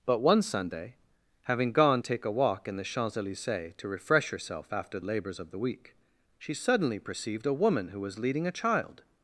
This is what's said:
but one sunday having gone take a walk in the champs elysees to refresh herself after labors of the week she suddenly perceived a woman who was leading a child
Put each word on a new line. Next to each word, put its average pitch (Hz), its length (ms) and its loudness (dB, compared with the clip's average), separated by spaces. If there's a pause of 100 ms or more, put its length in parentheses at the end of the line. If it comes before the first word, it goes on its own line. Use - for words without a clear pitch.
but 123 140 4
one 180 220 8
sunday 90 540 -4 (480)
having 123 280 0
gone 139 300 6
take 117 260 -4
a 107 60 0
walk 110 360 0
in 101 80 -6
the 95 80 -6
champs 113 320 -4
elysees 98 640 -6
to 107 100 -10
refresh 139 420 2
herself 90 440 -8
after 101 300 -6
labors 98 360 -4
of 80 120 -12
the 95 60 -10
week - 380 -6 (420)
she - 160 -8
suddenly 147 460 2
perceived 110 460 -6
a 139 80 2
woman 139 360 2
who 101 100 -8
was 98 200 -6
leading 135 280 0
a 180 40 -2
child - 520 -4 (200)